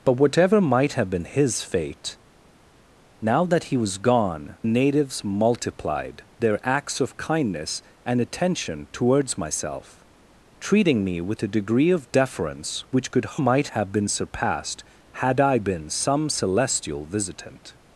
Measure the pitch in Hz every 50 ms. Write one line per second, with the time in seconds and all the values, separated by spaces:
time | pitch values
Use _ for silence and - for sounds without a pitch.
0 | _ 139 123 123 143 143 135 165 180 190 214 214 190 143 123 123 139 143 - 131
1 | 110 92 92 87 82 - - 131 147 123 104 - - - - 90 78 69 - -
2 | - - - - _ - _ - _ - _ _ _ _ _ _ _ _ _ _
3 | _ _ _ _ 110 107 120 151 180 175 175 160 - - 139 127 110 98 92 95
4 | 101 120 123 120 107 92 82 76 73 - - - - 113 113 123 135 143 139 151
5 | 147 131 - - - 104 98 101 110 117 123 - - - - - - 87 73 69
6 | 65 65 - - - - _ _ 117 113 104 101 - 131 131 143 - - - -
7 | 135 - - - - - 156 165 143 107 87 76 78 - - - - - _ _
8 | _ 120 123 123 117 - - - 180 185 175 - - - 82 73 76 - - -
9 | 123 120 131 143 139 123 - - 85 78 - - - 78 69 67 - - - -
10 | - _ _ _ _ _ _ _ _ _ - - - - 196 214 208 170 135 107
11 | 98 95 87 85 87 95 110 - - 101 101 110 98 98 113 123 147 175 185 165
12 | 127 _ - 131 135 127 - - 90 76 69 71 82 - - - - _ - 131
13 | 127 - - 127 113 - - - 139 123 123 139 143 - - 113 104 95 98 107
14 | 104 98 - - 95 - - - 120 110 85 71 - - - - - - - _
15 | _ _ - - - 131 131 135 139 139 135 120 95 98 95 82 76 78 - -
16 | - 139 139 147 156 147 - - 117 95 92 107 135 127 - - - - 73 71
17 | 76 78 92 107 98 87 - - - - - - _ - - - _ _ _